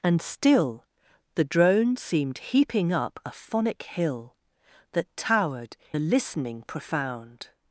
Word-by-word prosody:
And 170 -2 +3
still 165 - +2 0.5
The - - +3
drone 185 - +4
seemed 145 - -2
heaping 235 -10 +2
up 170 - -2
a - - -8
phonic 225 0 -3
hill 125 -8 -4 0.6
That - - -1
towered 155 - 0 0.2
a 150 - -1
listening 150 - -1
profound. 125 -7 -6
160 Hz, 115 wpm, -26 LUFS, -, 0.6 s, drone